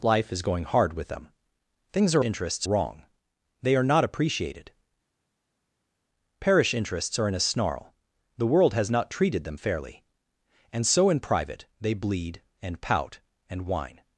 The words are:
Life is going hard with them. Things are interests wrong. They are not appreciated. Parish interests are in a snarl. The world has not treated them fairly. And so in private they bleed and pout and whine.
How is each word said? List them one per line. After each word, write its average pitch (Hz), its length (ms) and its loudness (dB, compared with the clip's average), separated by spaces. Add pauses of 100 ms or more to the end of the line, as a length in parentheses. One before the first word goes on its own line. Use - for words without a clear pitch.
Life 110 280 2
is 92 100 -4
going 87 220 0
hard 90 300 2
with 80 140 -6
them. - 220 -10 (640)
Things 196 220 2
are 135 100 6
interests 98 460 -2
wrong. 87 400 -2 (560)
They 131 140 2
are 131 80 2
not 143 200 4
appreciated. - 680 -4 (1700)
Parish 190 340 4
interests 101 460 -4
are 107 80 2
in 98 80 0
a 92 40 -2
snarl. 87 540 -2 (440)
The 120 100 0
world 156 260 4
has 107 160 0
not 120 220 -2
treated 127 320 -2
them 76 140 -8
fairly. 76 480 -6 (680)
And 117 160 -2
so 190 220 4
in 160 100 2
private - 460 -2 (160)
they 107 120 -2
bleed 92 480 -4 (200)
and 90 200 -8
pout 78 380 -2 (300)
and 92 180 -8
whine. 78 340 -6 (160)